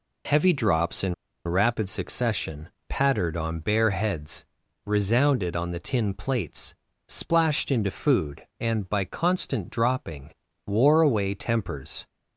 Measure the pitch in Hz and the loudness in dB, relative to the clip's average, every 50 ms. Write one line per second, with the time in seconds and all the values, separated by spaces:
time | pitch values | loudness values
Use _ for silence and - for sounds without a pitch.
0 | _ _ _ _ _ - 143 151 156 185 165 127 113 101 82 80 85 - - - | _ _ _ _ _ 0 2 4 4 4 2 4 2 2 4 4 2 0 0 -2
1 | - 92 87 _ _ _ _ _ _ 85 85 95 104 120 120 - 107 92 - - | 0 0 -2 _ _ _ _ _ _ 0 2 2 2 2 0 0 -2 -2 -2 -4
2 | 90 - - - 123 117 107 - - 82 78 73 80 - _ _ _ _ - - | -2 -2 -2 0 0 0 0 -2 -4 -6 -8 -8 -10 -12 _ _ _ _ -2 0
3 | 139 139 131 110 90 85 80 82 80 80 82 82 - 104 104 113 113 107 101 85 | 2 2 2 0 0 0 -2 -2 -2 -2 -4 -4 -2 -2 0 2 2 0 0 0
4 | 104 107 90 78 76 - - - - _ _ _ _ _ _ _ _ 104 104 104 | -2 -2 -2 -4 -6 -6 -8 -8 -8 _ _ _ _ _ _ _ _ 0 0 0
5 | 101 95 117 123 143 147 139 117 95 87 85 87 87 87 87 85 - - - 123 | 2 2 2 2 4 2 2 2 0 -2 -2 -2 -2 -2 -4 -4 -4 -2 -2 0
6 | 110 101 95 - - - 135 120 82 - _ - - - - _ _ _ _ _ | 0 0 -2 -4 -2 -2 -2 -2 -2 -4 _ -8 -8 -8 -12 _ _ _ _ _
7 | _ - - - - _ 165 165 165 156 147 - - - 139 117 101 98 - - | _ -6 -4 -4 -2 _ 2 2 2 2 0 -2 -2 0 0 2 2 0 -2 -2
8 | - 151 135 101 80 71 71 - - _ _ _ 117 113 113 110 95 - 104 101 | 2 2 2 2 2 -4 -8 -12 -16 _ _ _ -2 -2 0 -2 -2 -2 -2 -2
9 | 95 - - - - 175 185 180 - - 139 113 90 90 - 117 113 123 127 127 | -2 -4 -4 -2 0 0 0 0 -2 -2 -2 -4 -4 -4 -2 0 0 0 0 -2
10 | _ 87 78 69 67 76 - _ _ _ _ _ _ - 101 107 127 143 156 160 | _ -8 -10 -10 -12 -14 -18 _ _ _ _ _ _ -2 2 4 6 6 6 6
11 | 165 147 117 104 98 98 101 - - - 117 117 - - 78 69 67 - - - | 4 4 2 2 0 0 -2 -4 -2 0 0 0 0 -4 -8 -8 -8 -8 -10 -10
12 | - _ _ _ _ _ _ | -10 _ _ _ _ _ _